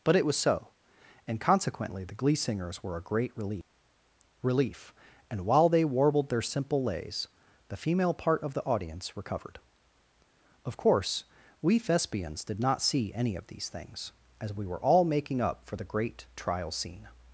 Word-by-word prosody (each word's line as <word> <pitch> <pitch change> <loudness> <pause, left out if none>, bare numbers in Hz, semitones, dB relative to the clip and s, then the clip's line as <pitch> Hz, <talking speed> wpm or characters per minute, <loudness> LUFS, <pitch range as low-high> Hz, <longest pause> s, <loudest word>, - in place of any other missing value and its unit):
But 160 - +6
it 190 - +5
was 145 -2 +2
so, - - +2 0.6
and 115 -1 -3
consequently 115 - +1
the 95 +3 -12
glee 140 +7 +3
singers 100 - -3
were 90 -3 -6
a 85 - -9
great 115 +6 -2
relief 105 -4 -5 0.8
relief, 125 -1 0 0.4
and 95 -4 -5
while 150 - +7
they 165 -1 +5
warbled 145 0 +3
their 120 -2 +1
simple 140 +2 -1
lays, 120 -6 -3 0.4
the 100 - -8
female 175 - +2
part 160 +1 +1
of 150 -2 -5
the - - -3
audience 90 -2 -3
recovered. - - -8 1.0
Of - - -7
course, - - +3 0.4
we 185 +9 +5
Thespians 110 - -1
did 105 - -6
not 130 +2 +2
see 120 -10 +2
any 115 -2 -1
of 85 - -10
these - - -7
things, - - -10 0.3
as 105 -1 -6
we 105 -1 -6
were 90 - -7
all 180 +1 +7
making 145 -5 0
up 110 - -2
for - - -8
the - - -8
great 110 - -4
Trial 90 -2 -3
Scene. - - -6
125 Hz, 175 wpm, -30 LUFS, 100-150 Hz, 1.0 s, while